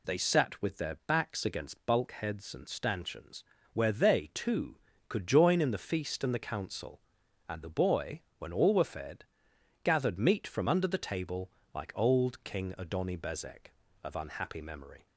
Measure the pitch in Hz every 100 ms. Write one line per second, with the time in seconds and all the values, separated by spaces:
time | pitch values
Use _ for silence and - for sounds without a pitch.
0 | - 90 - 156 - - 98 - 80 78
1 | - 160 - - 107 85 73 - - 120
2 | 123 - 104 104 - - - - 117 92
3 | 85 - - - _ _ _ - 113 107
4 | 202 123 76 - - 208 73 - _ _
5 | _ 107 87 139 170 175 143 104 - 165
6 | 147 - 127 120 - 107 95 - - -
7 | _ _ _ _ - 80 80 80 190 113
8 | 73 - _ _ 80 87 170 208 - 80
9 | 69 - - _ _ _ _ _ - 160
10 | 131 87 127 208 - - 98 180 175 180
11 | - 95 92 90 92 _ _ 73 78 -
12 | 117 131 127 - - 98 92 92 87 92
13 | 92 90 80 80 65 - - _ _ _
14 | 71 78 78 - 90 82 78 76 69 71
15 | _